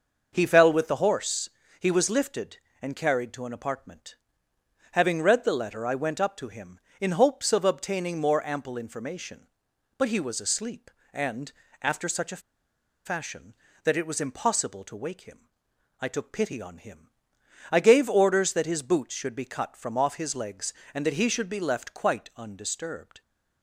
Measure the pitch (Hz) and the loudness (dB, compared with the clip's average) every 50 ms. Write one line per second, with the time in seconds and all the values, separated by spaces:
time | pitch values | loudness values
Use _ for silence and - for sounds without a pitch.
0 | _ _ _ _ _ _ - 180 175 - - 165 165 165 156 160 156 - 147 123 | _ _ _ _ _ _ 0 0 2 8 8 10 10 10 6 4 2 0 -2 2
1 | 165 208 185 110 - - - - - - _ _ _ _ _ _ - 185 170 180 | 2 2 2 0 -2 -6 -6 -6 -8 -10 _ _ _ _ _ _ -2 2 2 2
2 | 170 - 214 277 269 - - 127 101 - - - _ _ _ _ - 135 135 - | 2 2 0 0 -2 -2 -6 -10 -10 -10 -12 -20 _ _ _ _ -10 -10 -8 -2
3 | 165 156 135 123 123 113 104 127 123 123 120 113 - 139 135 - _ - 85 _ | 0 2 2 2 0 -4 -10 -10 -10 -10 -10 -6 -6 -6 -6 -6 _ -20 -20 _
4 | _ - - _ _ _ _ _ _ _ _ _ _ _ _ _ _ _ - 175 | _ -20 -20 _ _ _ _ _ _ _ _ _ _ _ _ _ _ _ 2 2
5 | 175 180 170 160 156 185 233 240 - 233 165 123 113 104 101 110 113 120 131 131 | 2 4 2 2 4 4 4 4 4 -2 0 0 -4 -6 -6 -6 -4 -2 -2 0
6 | 151 156 156 156 196 196 - - 139 110 - 113 95 90 90 - _ _ _ _ | -2 -4 0 0 -2 -2 -2 -8 -12 -12 -12 -14 -16 -16 -18 -20 _ _ _ _
7 | 196 190 175 165 247 285 254 _ - - 233 202 170 190 180 - - - 196 185 | -2 -2 4 4 4 4 4 _ -2 0 0 4 4 2 0 0 -6 -6 -4 -4
8 | 175 175 175 160 151 147 151 151 - 143 147 143 127 131 123 120 117 113 - 117 | -4 -4 -4 0 2 2 2 2 0 -4 -6 -6 -6 -8 -10 -10 -10 -10 -12 -10
9 | 113 143 175 175 - - - - _ _ _ _ _ _ _ _ _ _ _ _ | -10 -10 -10 -10 -12 -14 -16 -18 _ _ _ _ _ _ _ _ _ _ _ _
10 | 269 226 226 208 147 127 110 - 104 - - - 220 240 208 - _ - _ _ | -2 0 0 -2 -2 -2 -6 -4 -4 -4 -4 -4 -4 -10 -10 -14 _ -20 _ _
11 | _ _ - 135 143 131 110 120 147 143 _ _ _ _ - _ - 135 156 - | _ _ -6 -4 -4 -4 -4 -6 -10 -12 _ _ _ _ -16 _ -2 -2 -2 -2
12 | - 170 - - 165 - 185 - _ _ _ _ _ _ _ _ _ _ _ _ | -4 -6 -4 -4 -6 -6 -8 -14 _ _ _ _ _ _ _ _ _ _ _ _
13 | _ - 180 165 - - - - 73 98 - _ _ _ _ _ _ 160 151 160 | _ -8 -8 -6 -6 -10 -14 -16 -18 -20 -20 _ _ _ _ _ _ 0 0 0
14 | 165 160 151 - 151 135 - - - 233 214 - - 127 - 98 98 - 117 101 | -2 -4 -4 -4 -4 -6 -8 0 0 0 0 0 -4 -4 -10 -12 -16 -14 -12 -10
15 | 120 165 185 - - - - _ _ _ _ _ _ _ _ _ _ _ _ _ | -10 -10 -10 -12 -18 -20 -20 _ _ _ _ _ _ _ _ _ _ _ _ _
16 | 131 131 - 147 139 _ - - 214 202 170 113 95 90 87 85 - 113 85 76 | -8 -4 -4 -6 -6 _ -4 -4 -4 -2 -4 -10 -10 -12 -14 -16 -18 -20 -20 -20
17 | 80 _ _ _ _ _ _ _ _ _ _ - - - - 175 170 220 240 285 | -20 _ _ _ _ _ _ _ _ _ _ -20 -6 0 0 6 8 10 8 8
18 | 269 233 202 202 196 196 180 190 190 - - 170 156 156 170 156 135 123 180 156 | 6 4 4 6 6 6 4 2 2 2 0 -2 -2 -2 -4 -6 2 2 2 2
19 | 120 _ - - - 131 113 139 123 _ - - 110 - - - - 123 113 123 | 2 _ -10 -8 -8 -6 -6 -6 -10 _ -4 -6 -6 -6 -8 -10 -10 -4 0 0
20 | 139 143 - - 165 143 123 127 113 104 98 92 - - - - - - - 143 | 0 0 -2 -6 -8 -6 -6 -6 -8 -8 -8 -8 -10 -10 -10 -12 -20 -10 -8 -2
21 | 147 156 143 151 226 240 - - 226 180 208 202 180 147 123 120 - - _ - | -2 -2 0 0 0 0 0 -2 -4 -6 -6 -6 -2 -2 -2 -4 -4 -14 _ -2
22 | - 202 147 104 _ - _ - 117 107 101 92 104 - - - 165 165 143 85 | 0 0 0 -2 _ -18 _ -14 -14 -14 -12 -10 -8 -8 -8 -8 -8 -10 -10 -12
23 | 78 _ _ - _ _ _ _ _ _ _ _ | -14 _ _ -20 _ _ _ _ _ _ _ _